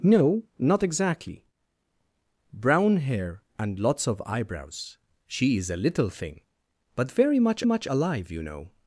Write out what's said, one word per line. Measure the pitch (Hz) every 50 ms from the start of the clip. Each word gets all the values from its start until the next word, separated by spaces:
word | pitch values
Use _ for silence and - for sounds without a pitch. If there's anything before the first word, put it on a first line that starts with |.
| -
"No; | 185 226 208 135 147 190 226 - _ _
not | - 123 143 190 202 202
exactly. | 180 156 160 190 185 165 - - - 85 - _ _ _ _ _ _ _ _ _ _ _ _ _ _ _ _ _ _ _ _ _ _
Brown | - 101 107 127 147 175 202 214 208
hair, | 180 143 135 127 101 92 87 87 98 _ _ _
and | - 110 104 98 95
lots | 101 123 147 - -
of | 127 107 98 -
eyebrows. | - 104 117 113 - 90 76 69 76 - - - - - _ _ _ _ _ _
She | _ - - - 139 123
is | 98 90 87
a | 87
little | 87 104 160 - - 127 92
thing, | - - 87 78 76 - _ _ _ _ _ _ _ _ _ _ _
but | - 131 131
very | - - 262 294 294 262
much | 233 226 220 - -
much | 233 226 226 -
alive, | - 135 135 160 185 165 110 87 80
you | 82 82
know." | 80 78 76 73 82 95 _ _ _